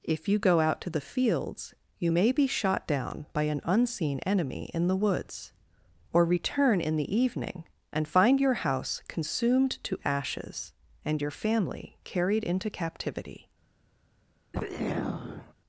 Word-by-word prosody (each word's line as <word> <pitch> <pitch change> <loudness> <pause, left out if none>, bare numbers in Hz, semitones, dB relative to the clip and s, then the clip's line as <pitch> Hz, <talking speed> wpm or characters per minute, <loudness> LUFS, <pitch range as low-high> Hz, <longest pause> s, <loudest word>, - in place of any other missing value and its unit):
If 160 0 -2
you 205 +1 +3
go 180 -4 +5
out 155 0 +2
to - - -5
the 155 -3 -2
fields, 250 - -1 0.2
you 170 -1 +1
may 180 +9 +4
be 275 0 +3
shot 195 -7 0
down 145 +1 -2
by 150 - +1
an 150 -1 -1
unseen 185 - +1
enemy 185 -8 -1
in 170 +1 +1
the 190 - +3
woods, 200 -1 -1 0.6
or 170 0 +7
return 190 - +3
in 155 -1 0
the 155 +7 -1
evening 225 -8 -1 0.3
and 155 0 -1
find 240 +9 +6
your 270 -2 +4
house 135 - -2
consumed 250 - +1
to - - -3
ashes, 140 -2 -3 0.3
and 155 0 -1
your 145 0 -2
family 215 +3 -2
carried 195 +5 0
into 185 +4 -1
captivity." 165 -4 -7
180 Hz, 140 wpm, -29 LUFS, 155-220 Hz, 0.6 s, or